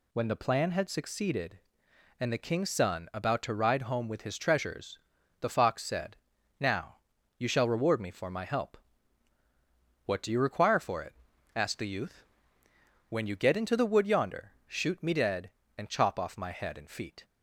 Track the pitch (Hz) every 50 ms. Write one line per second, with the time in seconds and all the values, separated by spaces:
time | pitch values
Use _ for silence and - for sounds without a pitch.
0 | _ _ _ 120 117 110 107 - - - 127 135 160 185 175 190 196 - - -
1 | - - - - 214 190 - 101 85 85 95 - _ _ _ _ _ _ _ _
2 | _ _ _ _ 127 120 117 113 - - 165 175 196 185 - - 127 101 87 82
3 | 85 - - 110 107 113 113 117 - - 110 104 110 113 127 139 127 110 127 123
4 | 120 110 110 107 - 107 - - - - 160 - - 87 82 - - - - -
5 | _ _ _ _ _ _ _ _ - 120 - 131 120 113 - - - - 110 87
6 | - - - _ _ _ _ _ _ _ _ _ 135 131 113 90 80 - - _
7 | _ _ _ _ _ _ _ _ 123 117 - 139 123 120 117 113 131 170 165 120
8 | 98 90 - - - 92 92 92 92 - 143 131 78 - - - _ _ _ _
9 | _ _ _ _ _ _ _ _ _ _ _ _ _ _ _ _ _ _ _ _
10 | _ - 98 95 - - 110 123 131 139 - - 170 202 226 185 - - 95 80
11 | 78 - _ - - _ _ _ _ _ _ 117 104 - - - 113 101 98 95
12 | 113 185 - - - _ _ _ _ _ _ _ _ _ _ _ _ _ _ _
13 | _ _ 113 113 110 101 104 101 - 127 156 208 226 - 240 233 247 208 214 214
14 | 196 202 214 175 113 95 - - - - _ _ _ _ - - - 151 185 -
15 | - 160 170 156 120 101 95 90 87 - _ _ _ _ _ - 107 - - -
16 | 123 101 - - 90 87 - - 92 90 87 - 101 85 76 73 76 - - -
17 | 104 82 _ - - _ _ _